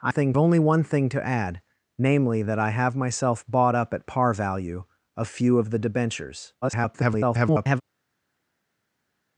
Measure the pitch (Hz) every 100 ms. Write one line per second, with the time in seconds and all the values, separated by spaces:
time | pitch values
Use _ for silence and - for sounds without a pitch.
0 | 123 151 139 131 165 170 156 160 156 147
1 | 131 139 120 123 95 90 _ _ _ -
2 | 135 143 127 113 104 110 107 110 127 127
3 | 127 - 131 117 - 127 123 120 113 92
4 | - 131 123 104 98 95 87 90 92 _
5 | _ - 113 - 123 123 107 113 110 113
6 | 117 - 67 - - _ 123 110 110 -
7 | 123 113 123 117 120 156 139 135 _ _
8 | _ _ _ _ _ _ _ _ _ _
9 | _ _ _